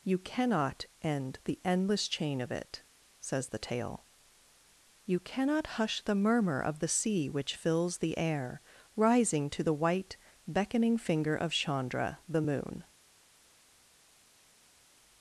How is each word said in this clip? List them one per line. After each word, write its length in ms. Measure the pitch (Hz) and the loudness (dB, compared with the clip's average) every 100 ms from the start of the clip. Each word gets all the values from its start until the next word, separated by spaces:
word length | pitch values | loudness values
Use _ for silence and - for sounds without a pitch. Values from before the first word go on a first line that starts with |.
You 140 | 190 180 | 2 0
cannot 680 | - - 254 180 135 - - - | 0 -2 2 2 2 -2 -16 -4
end 340 | 160 147 131 - | -2 0 -2 -6
the 140 | - 147 | -6 -4
endless 440 | 185 185 190 208 - | 0 2 2 0 -2
chain 340 | - 151 139 | -2 -2 -2
of 100 | 123 | -4
it, 300 | - - - - _ - _ | -6 -8 -14 -16 _ -20 _
says 300 | - 135 127 | -4 -4 -2
the 100 | 107 | -8
tale. 480 | - 120 104 - - _ - - - - - - - _ | -4 -4 -4 -8 -14 _ -20 -20 -20 -20 -20 -20 -20 _
You 140 | - 180 | -4 -4
cannot 560 | - 254 269 302 - | -2 -2 0 0 -2
hush 280 | - 220 - | -2 -2 -2
the 120 | - | -2
murmur 440 | 202 208 240 190 135 | 2 4 4 2 0
of 200 | - 151 | -2 -2
the 80 | 165 | -2
sea 420 | - 226 202 135 | 0 0 0 0
which 260 | 143 139 | -2 -4
fills 440 | - 165 165 175 175 | -2 0 2 0 -2
the 180 | 165 - | -2 0
air, 440 | 165 147 127 151 - - - | -2 -2 -4 -8 -16 -20 -12
rising 540 | - 220 247 233 151 143 | 2 6 6 4 2 0
to 120 | - | 0
the 100 | 165 | 0
white, 440 | 151 165 185 - - - - - | 2 2 0 -4 -16 -18 -16 -2
beckoning 500 | 165 202 233 226 233 | -2 0 2 2 2
finger 380 | - 160 156 | 2 2 2
of 180 | 156 165 | 0 0
Chandra, 680 | - - 139 127 127 123 - - | -2 0 -2 -2 -2 -4 -6 -2
the 140 | 160 | 0
Moon. 440 | 147 135 - - - - - _ _ _ - - _ - _ _ - - _ _ _ _ _ - _ _ _ _ | 0 -2 -4 -10 -14 -20 -20 _ _ _ -20 -20 _ -20 _ _ -20 -20 _ _ _ _ _ -20 _ _ _ _